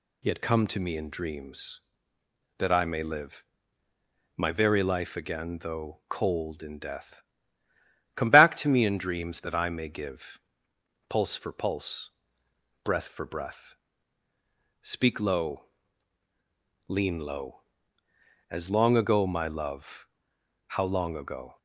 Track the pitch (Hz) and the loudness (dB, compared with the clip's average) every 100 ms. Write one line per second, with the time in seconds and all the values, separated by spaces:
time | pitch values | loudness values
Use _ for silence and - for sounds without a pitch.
0 | _ _ - 87 - 113 107 104 90 80 | _ _ -4 -4 2 2 2 -2 -4 -4
1 | 78 - 82 73 67 67 - - _ _ | -6 -6 -6 -6 -10 -8 -8 -10 _ _
2 | _ _ _ _ _ _ 95 90 85 80 | _ _ _ _ _ _ 4 4 4 -2
3 | 80 78 71 - _ _ _ _ _ _ | -4 -6 -8 -16 _ _ _ _ _ _
4 | _ _ _ - 82 90 107 104 92 90 | _ _ _ -4 -2 2 4 4 2 0
5 | 87 90 80 80 82 85 85 80 78 - | -4 -8 -8 -6 -6 -8 -6 -8 -8 -14
6 | _ - 101 85 80 78 78 76 73 69 | _ -2 0 0 -4 -10 -12 -10 -10 -10
7 | - - _ _ _ _ _ _ _ _ | -14 -20 _ _ _ _ _ _ _ _
8 | _ - 117 143 160 - 151 131 107 98 | _ -4 8 10 10 6 4 4 4 2
9 | 90 87 85 85 90 85 87 85 80 78 | -2 -4 -4 -6 -4 0 0 -2 -6 -6
10 | 71 65 - - _ _ _ _ _ _ | -8 -10 -16 -20 _ _ _ _ _ _
11 | _ 110 98 - - - 107 76 - - | _ -2 0 -4 -8 -4 -2 -2 -6 -8
12 | - _ _ _ _ _ _ _ - 87 | -8 _ _ _ _ _ _ _ -2 -2
13 | - - 76 78 67 - - - _ _ | -2 -10 -8 -6 -8 -12 -20 -20 _ _
14 | _ _ _ _ _ _ _ _ - - | _ _ _ _ _ _ _ _ -10 2
15 | 127 107 101 90 80 71 _ _ _ _ | 2 2 0 0 -2 -6 _ _ _ _
16 | _ _ _ _ _ _ _ _ - 95 | _ _ _ _ _ _ _ _ -4 0
17 | 98 85 73 71 65 - _ _ _ _ | 0 -2 -4 -6 -8 -14 _ _ _ _
18 | _ _ _ _ _ 87 85 104 117 120 | _ _ _ _ _ -8 0 4 6 4
19 | 107 104 95 87 80 78 73 71 - - | 4 2 2 -2 -2 -4 -6 -8 -14 -20
20 | - _ _ _ _ _ _ - 95 95 | -20 _ _ _ _ _ _ -2 0 0
21 | 85 78 67 65 64 - | -2 -4 -8 -10 -12 -18